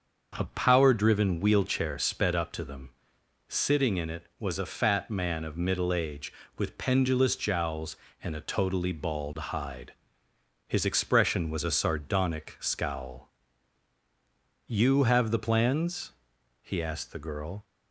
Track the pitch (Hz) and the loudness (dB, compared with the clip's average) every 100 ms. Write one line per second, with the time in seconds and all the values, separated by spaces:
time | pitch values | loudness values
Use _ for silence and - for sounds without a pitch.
0 | _ _ _ - 92 - - 127 135 113 | _ _ _ -6 -6 0 4 6 6 6
1 | 107 104 101 85 101 104 92 - 78 73 | 4 4 2 2 4 4 2 -2 -4 -2
2 | - - 92 85 82 - 73 67 65 _ | -4 0 0 0 -4 -6 -8 -10 -12 _
3 | _ _ _ _ _ - - 147 131 92 | _ _ _ _ _ -6 0 2 2 0
4 | 82 82 - _ 101 90 92 - 113 101 | -2 -6 -10 _ -4 -4 -6 0 2 2
5 | - 98 90 80 80 76 90 92 90 87 | -2 -2 -2 -2 -4 -2 0 0 0 0
6 | 80 73 - - - - 98 - - 131 | -2 -6 -12 -16 -20 -6 -6 -4 0 2
7 | 127 127 131 - - 90 82 78 80 - | 2 2 2 0 -2 0 0 -4 -6 -10
8 | - _ 87 78 - - 95 92 90 80 | -20 _ -6 -6 -4 0 0 0 -2 -2
9 | 82 76 73 76 - 78 69 64 65 - | -4 -2 -4 -6 -6 -6 -6 -8 -14 -20
10 | _ _ _ _ _ _ _ 104 98 - | _ _ _ _ _ _ _ 0 0 -2
11 | - 120 107 101 82 78 80 - 90 80 | 2 4 4 0 -2 -2 -2 0 0 -2
12 | 73 98 92 78 - - - - 76 69 | -2 0 0 -4 -10 -10 -8 -4 -4 -4
13 | 65 64 - _ _ _ _ _ _ _ | -8 -12 -18 _ _ _ _ _ _ _
14 | _ _ _ _ _ _ - 107 123 139 | _ _ _ _ _ _ -4 2 4 4
15 | 123 123 113 110 - 113 117 147 175 - | 4 4 2 0 2 2 2 2 -2 -6
16 | - _ _ _ _ _ - 90 80 78 | -12 _ _ _ _ _ -6 -2 -2 -4
17 | - 78 76 73 76 101 - _ _ | -8 -10 -8 -6 -6 -8 -12 _ _